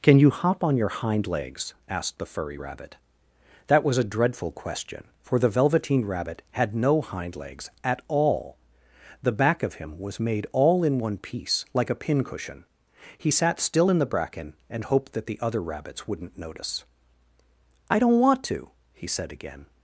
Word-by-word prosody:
"Can 145 -2 +10
you 145 0 +9
hop 180 +7 0
on 150 -6 +3
your 105 -4 +1
hind 105 -3 -2
legs?" 65 +1 -5
asked - - -4
the - - -6
furry 70 -1 -7
rabbit. - - -12 0.7
That 150 +1 +6
was 135 -4 +2
a 110 -4 0
dreadful 115 -8 0
question, - - -8 0.2
for 125 - 0
the 125 - +5
Velveteen 135 +1 +3
Rabbit 85 -4 -5
had 120 -4 0
no 135 +7 +3
hind 90 -8 -8
legs 70 -2 -11
at 125 0 -1
all! 150 -1 +1 0.7
The - - +2
back - - +3
of - - -5
him 80 0 -12
was 100 +3 -8
made 110 -2 -1
all 165 +6 +5
in 135 -4 +2
one 110 -4 -3
piece, - - -2
like - - +1
a - - -1
pincushion. 140 -5 -3 0.5
He 155 - 0
sat 165 +3 +3
still 170 +3 +4
in 180 -3 +4
the 145 - +2
bracken, 80 -6 -5
and 115 -1 -6
hoped 135 +3 0
that 110 - -6
the 110 - -6
other 115 -3 -1
rabbits 75 -3 -9
wouldn't 90 +2 -8
notice. 80 -2 -6 1.1
"I 210 - +4
don't 235 -1 +6
want 265 +1 +5
to!" - - -5 0.2
he - - -12
said - - -3
again. - - -14
120 Hz, 180 wpm, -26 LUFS, 95-150 Hz, 1.1 s, Can